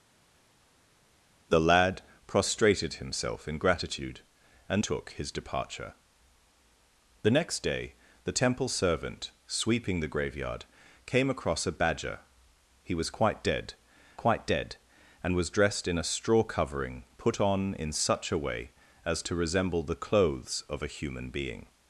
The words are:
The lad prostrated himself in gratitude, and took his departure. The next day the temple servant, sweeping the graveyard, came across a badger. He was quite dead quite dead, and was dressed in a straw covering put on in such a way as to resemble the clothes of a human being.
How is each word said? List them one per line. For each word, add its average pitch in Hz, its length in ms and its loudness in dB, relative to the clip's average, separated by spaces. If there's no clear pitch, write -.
The 82 100 8
lad 90 420 6
prostrated 101 680 2
himself - 540 -6
in 76 100 -6
gratitude, 76 600 0
and 98 160 2
took - 340 -4
his 73 200 -8
departure. 64 640 -8
The 107 80 4
next 156 320 0
day 65 320 -4
the 90 80 -4
temple 127 340 0
servant, 76 640 -2
sweeping 110 540 0
the 78 120 -4
graveyard, 67 540 -4
came 135 240 2
across 98 360 -2
a 92 60 0
badger. 73 480 -2
He - 120 -4
was 82 160 -2
quite - 320 0
dead 67 320 -2
quite 107 300 0
dead, 67 300 -2
and 90 140 0
was 87 140 2
dressed 101 400 2
in 87 80 0
a 82 80 -2
straw - 380 2
covering 69 600 -4
put - 240 0
on 98 340 2
in 78 160 -4
such - 400 0
a 95 60 0
way 62 340 -4
as 85 180 -2
to - 120 -4
resemble 85 480 0
the 76 160 -4
clothes 78 680 0
of 71 120 -6
a 71 120 -8
human 64 380 -8
being. 62 360 -8